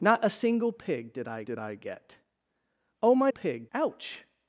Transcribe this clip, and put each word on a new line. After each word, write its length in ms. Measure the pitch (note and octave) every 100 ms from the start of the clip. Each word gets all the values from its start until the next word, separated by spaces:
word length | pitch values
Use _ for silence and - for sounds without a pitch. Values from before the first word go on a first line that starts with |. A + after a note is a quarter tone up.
Not 220 | F#3+ -
a 40 | G#3
single 400 | - A#3 A#3 A#3
pig 420 | A3+ - C3 A#2
did 140 | B2+ A#2
I 160 | A2+
did 140 | G#2+ A2+
I 160 | G#2+
get! 440 | G#2 G#2 F#2 _ - _ _ _ _ _ _ _ _
Oh, 120 | A3+
my 160 | B3+ C#4
pig! 420 | - F3 A#2+ A#2
Ouch!" 500 | C4 D#4 - - - - _